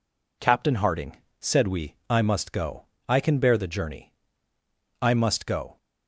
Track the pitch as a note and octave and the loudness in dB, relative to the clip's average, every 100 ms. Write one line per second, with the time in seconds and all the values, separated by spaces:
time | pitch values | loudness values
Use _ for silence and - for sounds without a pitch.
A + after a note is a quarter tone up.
0 | _ _ _ _ - B2 D#3 A#2 G2 E2 | _ _ _ _ 2 2 2 2 0 0
1 | C2+ - _ _ - C#3+ G#2+ F#2 D2+ _ | -6 -14 _ _ 0 2 2 -2 -4 _
2 | _ A#2 G#2+ G2+ - G2 D#2 - _ _ | _ 0 2 0 -4 -6 -6 -8 _ _
3 | - C3 D#3+ C#3+ B2+ A2+ F#2 F#2+ D#2+ C2+ | -2 0 2 2 4 2 0 -4 -6 -8
4 | - _ _ _ _ _ _ _ _ _ | -18 _ _ _ _ _ _ _ _ _
5 | A#2+ A#2+ A2+ - - F2+ B1+ - _ _ | 0 2 2 -2 -4 -6 -6 -18 _ _